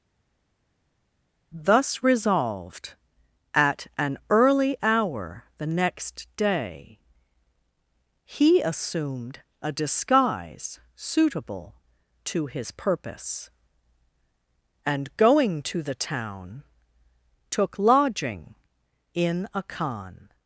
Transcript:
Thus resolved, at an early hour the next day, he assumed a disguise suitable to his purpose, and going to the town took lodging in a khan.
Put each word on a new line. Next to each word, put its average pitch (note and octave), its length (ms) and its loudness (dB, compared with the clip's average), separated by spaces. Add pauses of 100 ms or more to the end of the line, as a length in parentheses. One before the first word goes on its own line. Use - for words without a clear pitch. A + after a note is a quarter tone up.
(1500)
Thus F#3+ 500 2
resolved, E3+ 920 0 (580)
at D3 340 2 (120)
an C#3 180 -2 (140)
early C4+ 500 4
hour C#3+ 640 -2 (140)
the D3+ 80 -4
next - 600 -4 (100)
day, B2 640 -2 (1200)
he E4 380 4
assumed C3+ 760 -4 (220)
a D3 120 -4
disguise D3 1040 -2 (160)
suitable A#2 800 -2 (480)
to D#3 220 -4
his B2+ 260 -8
purpose, - 800 -4 (1400)
and C#3 320 -2
going A3 460 4
to - 180 -4
the C#3 140 -6
town G#2+ 680 -8 (840)
took - 280 -2
lodging G3+ 800 2 (580)
in F3 400 0
a G3 80 -4
khan. G2 680 -8 (160)